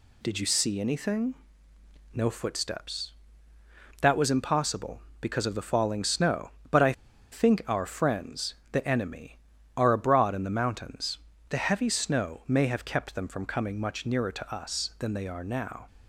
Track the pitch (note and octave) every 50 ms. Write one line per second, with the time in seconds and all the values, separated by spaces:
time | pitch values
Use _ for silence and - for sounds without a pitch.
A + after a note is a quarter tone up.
0 | - - - - - A#2 G#2 G2 G2+ - - - - A2+ G2+ G2+ G2+ A#2 D3 D3
1 | - G#3 G#3 A3 A3+ B3+ C4 - - - - - - - - - - - - -
2 | - - - A2+ A2+ A#2 - - - G#2+ - - - - - - - - - -
3 | - - - - - - - - - - - - - - - - - - - -
4 | - C#3+ C#3 C#3+ D3+ C3 C3+ C3 B2 - D#3 D3+ D3 - - - - - - -
5 | - - - - - A2+ - B2 G#2+ A2+ G2+ G#2+ - - - A#2 A2 G#2+ G#2+ G#2
6 | G2+ - - - E3+ E3 G#2+ - - - - - - - - D3 C#3+ C3+ C3 -
7 | - - - - - - - - - A#3 A3 F#3 - - A2+ G2 F2+ - - -
8 | E3 D3 A2+ F#2+ - - - - - - - - - - - C#3 - C#3 C3 A#2+
9 | G2+ E2+ D#2 D#2 D#2+ - - - - - - - - - - - B2+ B2 A#2 G#2+
10 | - C3 C#3 C3 A2+ G2+ G2 G2 F#2+ F#2+ G2+ A2+ A#2+ B2 A2 - - - - -
11 | - - - - - - - - - - - - - - G3 - B3+ A#3 - -
12 | - - D3 B2+ G2+ E2 E2 - - - C3 C3+ C#3+ B2+ B2 A#2 - - - B2
13 | - - - G2 F#2 F2+ - G2 F#2+ - - B2 A2 G2+ G2+ G#2 G#2+ G#2+ - -
14 | - A#2+ B2 B2+ A#2 F#2+ - - - - A2+ F#2 E2 - - - - - - -
15 | - A2 G#2 G2+ G2 F#2 F2+ F2 F2+ F#2+ A#2+ C3 A2 - - - - - - -
16 | -